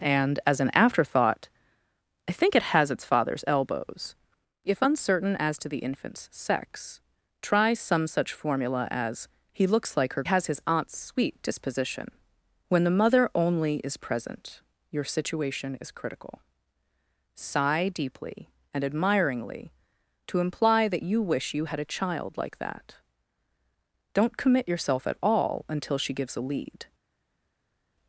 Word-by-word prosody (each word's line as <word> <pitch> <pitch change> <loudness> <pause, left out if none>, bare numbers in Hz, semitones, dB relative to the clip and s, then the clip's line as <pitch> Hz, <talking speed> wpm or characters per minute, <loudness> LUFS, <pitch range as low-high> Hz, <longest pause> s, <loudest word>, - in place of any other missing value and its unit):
And, 140 -1 +3
as 145 -2 +4
an 135 - +2
afterthought, 235 +3 +4 0.8
"I - - -1
think 375 +4 +2
it - - +5
has - - +6
its - - -5
father's - - +1
elbows." - - -2 0.5
If 200 -1 0
uncertain 200 - +2
as 155 -3 -1
to 150 - -7
the 140 -3 -4
infant's 135 +3 -8
sex, - - -5 0.4
try 215 +3 +4
some 170 -8 0
such - - -2
formula 130 -4 -2
as, 115 -1 -4 0.2
"He 195 - +2
looks 220 +4 +1
like 135 -3 +1
her 135 - -2
has 185 -2 +2
his 150 -2 -3
aunt's 165 -2 0
sweet - - -2
disposition." 130 0 -4 0.6
When 175 -1 +4
the 175 +2 +3
mother 245 +3 +6
only 170 -3 +2
is 140 +2 -6
present, 120 -2 -7 0.3
your 145 -1 -3
situation 140 -3 -3
is - - -12
critical. - - -11 0.9
Sigh 150 +6 +1
deeply 150 -9 -8 0.2
and 140 - -3
admiringly, 150 - 0 0.6
to 180 - -1
imply 225 +5 +4
that 175 -4 -2
you 215 +6 +1
wish 160 -10 -1
you 150 +2 -2
had 150 -1 -5
a 150 - -3
child 175 +1 -4
like - - -6
that. - - -10 1.2
Don't 230 +4 +3
commit 255 -4 +3
yourself 140 -7 -1
at - - -2
all 215 +3 +1
until 145 -2 -3
she 135 - -2
gives 135 -2 -5
a - - -4
lead. 135 +3 -7
155 Hz, 145 wpm, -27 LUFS, 140-195 Hz, 1.2 s, has